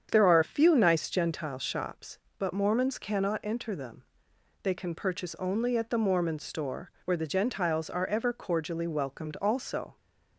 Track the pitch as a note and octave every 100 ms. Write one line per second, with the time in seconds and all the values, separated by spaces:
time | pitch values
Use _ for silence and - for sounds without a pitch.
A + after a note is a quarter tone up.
0 | _ G#3+ F#3+ E3 - - E4 D4 F3+ E3
1 | - - E3+ D#3+ D#3 C3+ - D#3 B2+ -
2 | - - _ _ G3 G3+ G3+ A3+ C4 -
3 | - G#3 G3 G#3 G#3+ A#3 - F3 B2+ B2
4 | _ _ _ _ _ _ G3 F#3 F3 E3
5 | G3 F3+ F3 - F#3 G#3 A#3+ A#3+ A3+ A3+
6 | G#3+ F3+ E3+ D#3 - - C#3 C3 F3+ _
7 | - E3+ D#3+ F#3 A#3+ - F3 D#3+ D#3+ F3+
8 | F3+ G#3+ B3 A#3+ - E3+ D#3 E3 E3+ D3+
9 | C#3 - D#3 D3+ G3+ B3 - C3 - _
10 | _ _ _